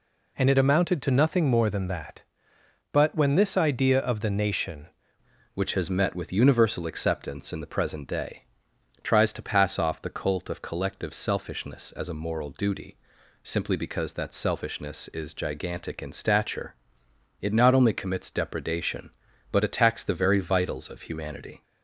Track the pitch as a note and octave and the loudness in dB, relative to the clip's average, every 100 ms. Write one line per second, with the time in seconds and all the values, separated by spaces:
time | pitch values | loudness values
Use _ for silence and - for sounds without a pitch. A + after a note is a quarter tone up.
0 | _ _ _ - C3+ C3+ C3+ D3 F3 D#3+ | _ _ _ 0 4 6 6 4 2 0
1 | - B2+ D#3 F#3 D3+ A#2 A2 G2 F#2 F2 | 2 2 4 2 2 4 2 0 -2 -4
2 | D#2 - _ _ _ _ _ _ _ D3 | -8 -18 _ _ _ _ _ _ _ 2
3 | D3+ E3+ C#3+ D3 G3+ F#3+ D#3 B2 C3 C3 | 4 4 2 4 2 2 2 2 2 2
4 | C3 A2 G#2+ G2+ G#2+ G2 - D2+ D2 _ | 2 -2 0 0 0 -2 -6 -8 -14 _
5 | _ _ _ _ _ - F#2+ G2 E2+ F#2 | _ _ _ _ _ -4 -2 0 0 0
6 | F#2+ - D#2+ F#2 C3 A#2 A2+ - E2 - | 0 -2 -2 4 4 6 2 2 -4 0
7 | G2 E2+ - D2 - E2 D#2 - D#2+ D#2 | 0 0 -4 -8 -6 -6 -4 -2 -2 -4
8 | C#2+ E2+ C#2+ - _ _ _ _ _ _ | -6 -6 -6 -10 _ _ _ _ _ _
9 | - A2 A2 - - G2+ G2 - E2 - | 2 4 4 0 0 2 2 2 0 -2
10 | - - G2 F#2 - - - F2 F#2+ - | -8 -4 -2 -2 -4 -10 -6 -4 -4 -4
11 | D#2 - - G2+ - D#2 D2 D2 - - | -8 -4 -2 -2 -2 -8 -10 -10 -10 -6
12 | E2 D#2 E2 D#2+ D2 - G2+ F#2+ - _ | -6 -4 -4 -4 -6 -2 -2 -2 -8 _
13 | _ _ _ _ - G#2+ G2+ F#2 G#2 - | _ _ _ _ -2 -2 0 -2 -2 -4
14 | D#2+ - D2+ - G2 E2+ - - D2 C#2+ | -4 -4 -4 -2 0 -2 -4 -6 -8 -6
15 | - D#2+ D2 - D2+ D2+ F2 F2 - - | -6 -6 -8 -4 -6 -4 -6 -6 -8 -8
16 | C#2+ - - G#2 A2 - - _ _ _ | -8 -2 2 2 0 -8 -10 _ _ _
17 | _ _ _ _ G2 A2 B2 C3 B2 F#2+ | _ _ _ _ 0 6 6 8 4 2
18 | F#2+ F#2 - - E2 E2+ D2 E2+ - - | -4 -4 -4 -4 -2 -4 -4 -4 -4 -8
19 | - _ _ _ _ G2+ G#2 - A2+ - | -12 _ _ _ _ 0 0 2 2 2
20 | - E2+ F#2 G2+ F2+ F#2 F2 C2+ - - | -4 0 2 2 2 0 0 -4 -8 -12
21 | - D#2+ D2+ C#2+ - - _ _ | -8 -6 -6 -8 -12 -16 _ _